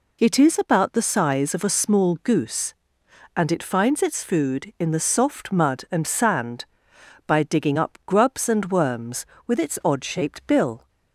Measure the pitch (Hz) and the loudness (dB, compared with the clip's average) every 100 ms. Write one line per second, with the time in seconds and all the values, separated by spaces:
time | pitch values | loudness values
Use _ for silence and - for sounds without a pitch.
0 | _ _ 226 - 302 - - 208 196 226 | _ _ 2 6 4 4 2 2 2 -2
1 | - 220 156 135 143 175 202 - - 202 | -2 0 0 0 -2 -2 -2 -2 2 2
2 | 180 170 - 170 107 - - _ _ _ | 2 0 0 0 0 -6 -8 _ _ _
3 | _ - - - 160 165 - 185 220 302 | _ -20 -8 -2 0 -2 -2 0 2 2
4 | 359 - - 170 139 135 208 _ 165 160 | -2 -4 -2 0 0 -4 -8 _ -2 -2
5 | - - 277 - - 185 147 131 - 170 | 0 0 0 -2 -4 0 2 0 -4 -4
6 | 156 - 226 156 117 120 - _ _ _ | -2 0 0 0 -4 -10 -14 _ _ _
7 | - - - 156 147 160 147 143 160 - | -20 -20 0 0 2 0 2 0 -2 -6
8 | - 196 262 - - 220 185 185 143 120 | 0 2 2 0 -2 -2 0 0 0 -2
9 | 117 120 - - - 240 330 - 175 139 | -8 -10 -12 -16 -4 -2 -2 -2 -2 -2
10 | - - 151 - - 285 151 113 _ _ | -4 -4 -4 -6 0 0 2 -4 _ _
11 | _ | _